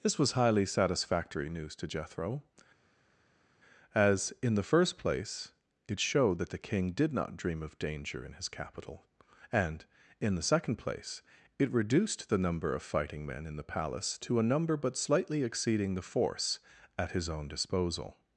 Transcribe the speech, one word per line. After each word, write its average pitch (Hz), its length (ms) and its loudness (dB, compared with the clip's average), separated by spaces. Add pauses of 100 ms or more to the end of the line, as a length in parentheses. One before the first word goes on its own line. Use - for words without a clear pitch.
This - 160 2
was 139 140 4
highly 113 340 6
satisfactory 87 800 0
news 78 280 -6
to - 100 -8
Jethro, 82 560 -6 (1500)
as 101 480 4
in 113 140 2
the 98 80 2
first 170 340 2
place - 560 -4 (340)
it 101 120 -4
showed 104 400 2
that 87 100 -2
the - 180 -10
king 92 260 0
did 147 200 0
not 92 240 -2
dream 82 260 -2
of 78 160 -10
danger 73 460 -6
in 67 80 -14
his - 160 -10
capital; - 540 -12 (500)
and, 82 320 0 (380)
in 104 140 2
the 82 120 -2
second 151 280 2
place, - 460 -8 (360)
it 135 140 2
reduced 123 580 2
the 104 80 4
number 85 360 2
of 73 80 -4
fighting 76 440 -2
men 71 200 -6
in 76 120 -8
the 73 120 -10
palace 76 500 -4
to 117 200 0
a 110 80 4
number 156 300 2
but 135 180 -2
slightly 151 480 0
exceeding 104 500 0
the 92 140 -4
force - 500 0 (400)
at 87 140 -2
his 87 160 -2
own 76 220 -6
disposal. 87 680 -2 (220)